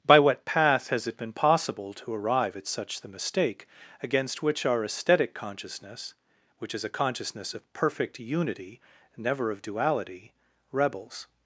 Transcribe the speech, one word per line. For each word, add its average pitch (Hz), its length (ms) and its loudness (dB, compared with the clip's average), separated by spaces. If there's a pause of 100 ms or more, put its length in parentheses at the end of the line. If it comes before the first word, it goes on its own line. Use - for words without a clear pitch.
By 151 140 12
what 143 260 4
path 147 440 2
has 120 180 -2
it 113 100 -8
been 113 160 -8
possible 117 600 0
to - 200 -10
arrive 107 420 -2
at 98 120 -12
such - 340 -8
the - 60 -16
mistake, 104 600 -2 (340)
against 135 400 -2
which 151 240 0
our 120 180 2
aesthetic 151 500 2
consciousness, - 840 -12 (440)
which - 140 -8
is 104 100 -4
a 107 60 -4
consciousness 117 640 -4
of - 200 -14
perfect - 460 -2
unity, 117 640 -4 (340)
never 120 360 -2
of 101 100 -8
duality, 107 720 -4 (380)
rebels? 131 560 -2 (180)